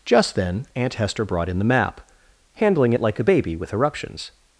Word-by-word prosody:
Just - - +4
then 95 +5 -3
Aunt 125 0 -2
Hester 110 +1 -2
brought 90 -3 -3
in 90 - -4
the 100 - -1
map, 125 0 +2 0.5
handling 145 - +3
it 120 - +1
like 110 -2 -1
a - - -1
baby 135 - +3
with 90 - -9
eruptions. 145 +1 -3
115 Hz, 195 wpm, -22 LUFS, 95-130 Hz, 0.5 s, Just